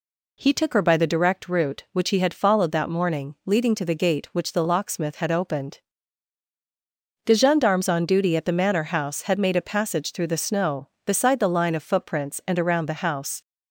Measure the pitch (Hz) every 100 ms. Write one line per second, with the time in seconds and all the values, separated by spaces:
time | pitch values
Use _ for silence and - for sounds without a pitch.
0 | _ _ _ _ 269 285 311 214 170 160
1 | 160 165 180 190 - 180 147 - _ 180
2 | 180 196 180 - 196 214 170 156 - 170
3 | 175 151 139 - - 214 240 220 170 156
4 | 180 147 - 175 - 180 165 175 202 -
5 | 151 - 160 165 185 147 135 - _ _
6 | _ _ _ _ _ _ _ _ _ _
7 | _ _ - 220 262 302 233 185 185 170
8 | 170 190 190 160 180 175 190 185 151 170
9 | 143 147 - 196 190 180 - 208 214 165
10 | - - 165 165 - 202 180 139 139 _
11 | - 202 247 262 196 175 170 160 - 190
12 | - 156 143 - - 175 170 170 156 156
13 | 175 143 139 - _ _ _